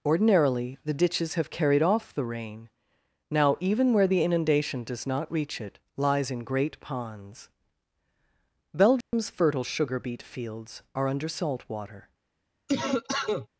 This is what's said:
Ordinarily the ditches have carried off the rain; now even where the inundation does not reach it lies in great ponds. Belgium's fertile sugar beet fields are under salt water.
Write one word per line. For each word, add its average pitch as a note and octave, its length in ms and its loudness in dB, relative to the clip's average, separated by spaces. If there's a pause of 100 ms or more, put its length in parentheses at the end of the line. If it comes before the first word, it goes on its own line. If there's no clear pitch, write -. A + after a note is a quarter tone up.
Ordinarily D3 800 2
the D3 120 -2
ditches E3 400 0
have D#3+ 160 -2
carried C#3+ 320 2
off G3+ 300 0
the C3+ 120 -2
rain; A2+ 440 -10 (600)
now D3 300 4
even A3 340 2
where G3+ 140 6
the F3+ 160 2
inundation D3+ 600 2
does A#2+ 220 -8
not C3+ 260 -2
reach D#3 300 -4
it G#2 160 -10 (180)
lies C#3 360 0
in A#2+ 120 -6
great C3+ 360 -2
ponds. A2 720 -10 (1200)
Belgium's A3+ 560 2
fertile C#3+ 340 0
sugar B2+ 360 -2
beet A#2+ 240 -8
fields A2+ 580 -12 (140)
are C3+ 120 -2
under C#3 220 -4
salt D3 380 -4
water. G#2 420 -12 (1500)